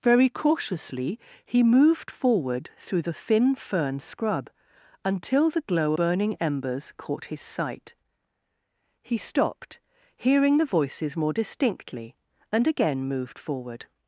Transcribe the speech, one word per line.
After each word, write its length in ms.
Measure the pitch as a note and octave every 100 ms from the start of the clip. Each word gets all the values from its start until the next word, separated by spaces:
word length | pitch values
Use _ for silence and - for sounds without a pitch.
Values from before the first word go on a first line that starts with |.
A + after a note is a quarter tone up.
Very 260 | A#3+ B3 C4
cautiously 880 | - D4 D#4+ - F3+ - B2+ B2+ A3 - -
he 160 | _ B3
moved 480 | A#3 B3 D4+ E4 -
forward 640 | - B3+ A3 C3 B2 D#3+ _
through 240 | - F#3
the 180 | E3 D#3+
thin 320 | - A3 B3+
fern 460 | C4+ - F#3 C#3 C#3
scrub, 500 | - - A3 D#3+ A#2+ _ _ _ _ _
until 440 | F#3+ F#3+ - C4+ D#4+
the 140 | D#4
glow 300 | - E3+ D3+
burning 420 | D#3 E3+ F3+ G#3 -
embers 560 | D#3+ C#3+ C3 B2+ -
caught 340 | - - C#3+ -
his 160 | D3
sight. 520 | - - C#3+ - - _ _ _ _ _ _ _ _ _ _ _
He 160 | - A#3
stopped, 600 | - - E3 - - - _ _ _ _
hearing 420 | B3+ C#4 C#4 D4
the 140 | D#4
voices 440 | F3 C#3 - D3+ E3
more 180 | D#3
distinctly, 840 | D3+ G#3+ - B3+ - - B2 A2+ _ _ _ _
and 160 | A3+ A#3+
again 420 | D#4 F3+ C3+ C3+
moved 300 | C3+ B2+ -
forward. 480 | - C3+ B2 A#2 - _